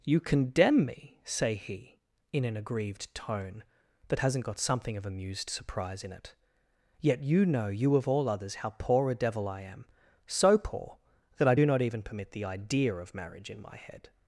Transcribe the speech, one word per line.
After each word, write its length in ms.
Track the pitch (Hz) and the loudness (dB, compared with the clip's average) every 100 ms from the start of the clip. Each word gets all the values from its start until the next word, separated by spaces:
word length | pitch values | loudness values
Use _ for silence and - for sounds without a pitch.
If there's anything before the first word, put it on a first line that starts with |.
"You 160 | - 156 | 2 0
condemn 640 | - 143 127 143 202 294 | 4 2 2 6 6 8
me," 340 | 131 - - _ | 4 -2 -18 _
say 320 | - - 123 | -10 -2 -2
he, 440 | 104 - 95 123 _ _ _ _ | -2 -8 -12 -12 _ _ _ _
in 100 | 147 | -4
an 140 | 123 107 | -2 -4
aggrieved 560 | 107 117 104 98 - | -6 -4 -4 -8 -12
tone 500 | - - 107 95 107 - _ _ _ - | -10 -6 -6 -6 -14 -20 _ _ _ -4
that 120 | 143 | 0
hasn't 260 | 135 131 | 0 0
got 120 | 117 104 | -4 -4
something 400 | - 123 - 104 | -2 -2 -4 -6
of 80 | |
amused 440 | 98 95 95 95 - | -6 -8 -8 -8 -8
surprise 540 | - - - 92 95 | -8 -8 -6 -6 -8
in 80 | 95 | -12
it. 240 | 90 - _ _ _ _ _ _ _ | -14 -18 _ _ _ _ _ _ _
"Yet 240 | 151 135 | 0 0
you 220 | 139 175 | 2 4
know 220 | 190 135 104 | 4 2 -2
you 280 | 101 135 | 0 2
of 120 | 139 127 | 4 2
all 200 | 139 131 | 0 0
others 280 | 101 98 | -2 -6
how 160 | - 110 | -8 -8
poor 400 | - - 127 135 | -6 2 2 2
a 40 | |
devil 320 | 123 120 110 101 | 0 -2 -2 -6
I 140 | 98 | -8
am! 240 | 95 95 - _ _ _ | -12 -16 -20 _ _ _
So 320 | - - 190 214 | -8 4 6 6
poor, 400 | - - - - _ _ _ - | 2 -8 -10 -18 _ _ _ 2
that 100 | 135 | 6
I 80 | |
do 140 | 123 147 | 6 6
not 160 | 131 | 4
even 200 | 120 113 | 0 -2
permit 280 | 101 107 98 | -8 -10 -8
the 140 | 104 | -6
idea 500 | 98 95 104 135 131 | -6 -6 -2 2 2
of 180 | 90 90 | 0 -8
marriage 360 | 98 85 92 98 | -10 -12 -12 -14
in 100 | 107 | -14
my 160 | 101 - | -14 -16
head." 320 | - - - _ | -18 -20 -20 _